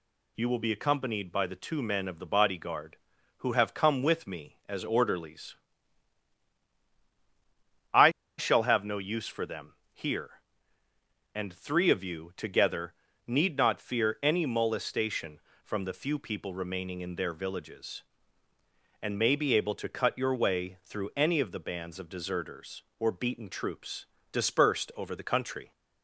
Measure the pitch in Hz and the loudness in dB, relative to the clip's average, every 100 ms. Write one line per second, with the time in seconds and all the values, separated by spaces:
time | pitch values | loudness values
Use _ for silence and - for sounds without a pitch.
0 | _ _ _ - 120 120 113 101 147 143 | _ _ _ -4 0 0 0 0 0 0
1 | 123 107 92 98 95 92 - 156 113 101 | 0 -4 -2 -2 -2 -4 -4 -4 0 -2
2 | 95 82 82 101 104 90 87 80 78 - | -2 -6 0 4 4 2 -6 -6 -8 -18
3 | _ _ _ _ 131 120 113 - 156 135 | _ _ _ _ 0 2 2 4 4 4
4 | 139 160 - 85 73 _ - 98 104 113 | 2 2 -2 -10 -10 _ -8 -6 2 4
5 | 110 90 82 - - - _ _ _ _ | 4 0 -4 -12 -16 -18 _ _ _ _
6 | _ _ _ _ _ _ _ _ _ _ | _ _ _ _ _ _ _ _ _ _
7 | _ _ _ _ _ _ _ _ _ 120 | _ _ _ _ _ _ _ _ _ 8
8 | 151 - _ - - 127 113 110 101 104 | 8 8 _ -8 2 4 6 2 2 -4
9 | 98 113 - - 85 78 69 _ _ - | -2 -4 -4 -6 -6 -6 -12 _ _ -8
10 | 151 101 71 - _ _ _ _ _ _ | -4 -4 -6 -18 _ _ _ _ _ _
11 | _ _ _ 107 104 90 - 156 185 110 | _ _ _ -6 -6 -8 -2 2 4 2
12 | 92 82 82 - 110 110 98 85 85 _ | 0 -8 -10 -8 0 4 4 2 -8 _
13 | _ _ - 127 185 139 120 104 - 120 | _ _ -2 0 0 2 2 2 -4 0
14 | 110 110 143 175 151 117 113 107 - 117 | 0 2 0 0 0 0 0 0 -2 -4
15 | 110 - 80 76 _ _ _ 104 92 - | -2 -4 -8 -14 _ _ _ -4 -2 -6
16 | 139 147 - 104 101 90 90 92 92 90 | -4 -4 -4 -6 -4 -4 -4 -4 -4 -6
17 | 90 87 90 80 95 95 78 71 - - | -6 -4 -4 -2 -4 -4 -8 -16 -14 -14
18 | _ _ _ _ _ _ _ _ _ _ | _ _ _ _ _ _ _ _ _ _
19 | 104 101 117 143 147 113 98 101 101 - | -6 0 2 2 2 2 2 -4 -6 0
20 | 123 123 131 127 107 92 92 95 - 104 | 0 0 -2 2 2 2 -2 -10 -10 -6
21 | 98 - 156 165 110 90 87 87 85 85 | -4 0 2 2 0 -4 -6 -6 -6 -10
22 | 82 90 85 90 80 69 - - _ _ | -10 -8 -4 -4 -4 -12 -16 -18 _ _
23 | 113 92 123 123 104 - 98 80 - - | -2 0 -4 -4 -10 -6 -6 -6 -10 -12
24 | - _ _ 120 - - 135 95 - - | -14 _ _ -4 0 4 4 4 -6 -8
25 | 95 90 - 127 120 - - _ _ _ | -8 -8 -2 -2 -2 -10 -14 _ _ _